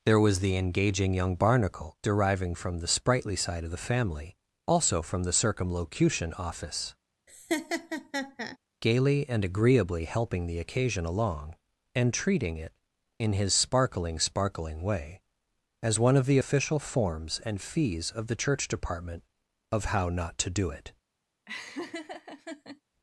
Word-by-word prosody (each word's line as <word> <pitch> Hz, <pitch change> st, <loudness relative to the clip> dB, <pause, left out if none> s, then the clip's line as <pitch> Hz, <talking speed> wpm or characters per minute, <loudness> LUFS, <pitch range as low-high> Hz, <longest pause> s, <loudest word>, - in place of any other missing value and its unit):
There 110 Hz, -1 st, +6 dB
was 105 Hz, -3 st, +5 dB
the 95 Hz, -1 st, +1 dB
engaging 95 Hz, +1 st, +1 dB
Young 95 Hz, 0 st, 0 dB
Barnacle, 115 Hz, +1 st, +2 dB
deriving 100 Hz, -4 st, +1 dB
from 85 Hz, 0 st, -6 dB
the 85 Hz, -, -8 dB
sprightly 105 Hz, +5 st, +2 dB
side 85 Hz, -1 st, -2 dB
of 85 Hz, -, -8 dB
the 90 Hz, +1 st, -8 dB
family, 95 Hz, -9 st, -2 dB, 0.3 s
also 165 Hz, -, +4 dB
from 90 Hz, +1 st, -4 dB
the 90 Hz, -1 st, -3 dB
Circumlocution 95 Hz, -, +1 dB
Office, -, -, -6 dB, 1.9 s
gaily 135 Hz, +5 st, +3 dB
and 115 Hz, -4 st, 0 dB
agreeably 95 Hz, -3 st, +3 dB
helping 95 Hz, -2 st, -3 dB
the 85 Hz, 0 st, -5 dB
occasion 110 Hz, -1 st, -1 dB
along, 85 Hz, -4 st, -3 dB, 0.4 s
and 125 Hz, -1 st, +3 dB
treating 175 Hz, -, 0 dB
it, 80 Hz, -, -12 dB, 0.4 s
in 110 Hz, -2 st, 0 dB
his 95 Hz, -2 st, +2 dB
sparkling 90 Hz, -11 st, +3 dB
sparkling 85 Hz, -3 st, -1 dB
way, 95 Hz, -3 st, -4 dB, 0.6 s
as 110 Hz, -1 st, +2 dB
one 125 Hz, +4 st, +6 dB
of 135 Hz, -2 st, +4 dB
the 140 Hz, -1 st, +6 dB
official 140 Hz, +3 st, +2 dB
forms 80 Hz, -, -2 dB
and 100 Hz, -4 st, -5 dB
fees 105 Hz, -, -2 dB
of 115 Hz, 0 st, -7 dB
the 115 Hz, -, -2 dB
Church 140 Hz, +5 st, 0 dB
Department 85 Hz, -6 st, -7 dB, 0.5 s
of 105 Hz, -5 st, -1 dB
How 90 Hz, -1 st, 0 dB
not 90 Hz, 0 st, -5 dB
to 100 Hz, -, +2 dB
do 95 Hz, -1 st, -1 dB
it. -, -, -14 dB
95 Hz, 135 wpm, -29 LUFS, 85-115 Hz, 1.9 s, There